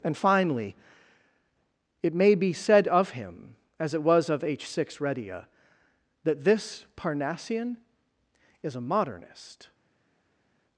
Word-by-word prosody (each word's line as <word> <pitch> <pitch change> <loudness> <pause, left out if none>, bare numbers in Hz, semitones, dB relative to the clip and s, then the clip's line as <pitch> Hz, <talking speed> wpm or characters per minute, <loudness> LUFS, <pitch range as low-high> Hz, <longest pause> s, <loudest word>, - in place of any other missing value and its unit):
And 160 -3 -3
finally, 160 - +2 1.3
it 170 - 0
may 195 +4 +6
be 190 -2 0
said 205 +3 +5
of 180 +2 +3
him, 115 0 -14 0.2
as 160 0 -4
it 160 - -2
was 165 +1 +4
of 150 -4 -1
H 145 -3 -4
six 160 -2 -5
redia, 125 - -6 0.8
that 150 -3 -2
this 215 +1 +1
Parnassian 180 - -5 0.8
is 155 -5 -7
a 125 - -9
modernist. 120 - -5
160 Hz, 115 wpm, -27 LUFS, 140-195 Hz, 1.3 s, may